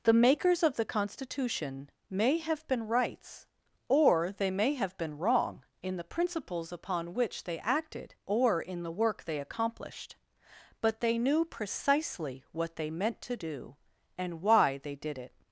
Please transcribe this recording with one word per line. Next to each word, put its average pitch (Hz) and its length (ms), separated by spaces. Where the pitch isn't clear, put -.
The 226 100
makers 294 500
of 294 140
the 226 80
Constitution 202 1040
may 233 300
have 311 280
been 233 200
rights - 580
or 202 440
they 196 180
may 202 240
have 233 240
been 151 200
wrong 180 460
in 185 140
the 170 60
principles 247 680
upon 175 420
which 233 300
they 190 160
acted - 560
or 214 360
in 175 200
the 170 100
work 208 340
they 151 140
accomplished, - 760
but 220 220
they 233 160
knew 285 260
precisely 208 1080
what 165 260
they 156 120
meant 180 320
to 247 140
do 156 420
and 175 240
why 175 380
they 143 160
did 143 240
it. 123 140